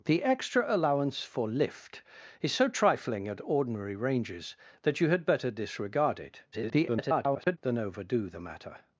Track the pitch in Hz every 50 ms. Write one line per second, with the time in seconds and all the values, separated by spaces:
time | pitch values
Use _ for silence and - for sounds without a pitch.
0 | _ - 156 170 - 262 262 262 - - - 254 233 - 220 185 156 147 143 143
1 | 143 139 131 - - - - 131 113 110 113 135 123 - - - - - - -
2 | _ - - - - - - _ - 151 - - 254 277 262 - 214 196 147 123
3 | - 135 113 101 98 104 101 101 - - 156 139 139 123 113 104 101 101 101 98
4 | 117 135 135 123 110 - 90 87 87 - - _ - - - _ - 151 143 -
5 | 175 151 170 180 156 - 156 131 - 127 107 113 104 98 - - 104 98 - 143
6 | 151 135 104 - 76 69 - - - _ - 110 113 113 - 147 165 - 120 110
7 | - 139 156 131 - 139 139 135 - 180 180 - - 131 120 117 110 101 87 104
8 | 95 95 123 117 104 90 85 87 87 85 78 78 - 98 76 - _ _ _